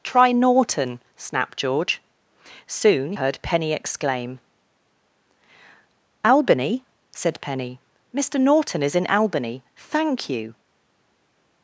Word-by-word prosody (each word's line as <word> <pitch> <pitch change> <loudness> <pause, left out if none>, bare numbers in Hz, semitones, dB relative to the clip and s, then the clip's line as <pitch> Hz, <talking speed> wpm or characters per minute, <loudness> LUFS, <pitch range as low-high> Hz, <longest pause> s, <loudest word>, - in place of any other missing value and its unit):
"Try 250 0 +6
Norton," 245 - +3 0.2
snapped - - -4
George. - - 0 0.6
Soon 165 -6 +2
heard 135 -8 -3
Penny 165 -3 -1
exclaim. 130 -4 -4 1.8
"Albany?" 255 - +4 0.3
said 170 -2 -3
Penny. 130 -2 -7 0.3
"Mister 280 +2 -2
Norton 275 - +3
is 140 0 0
in 180 0 +1
Albany? 150 - 0
Thank 305 -4 -2
you!" 115 -4 -6
165 Hz, 95 wpm, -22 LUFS, -, 1.8 s, Try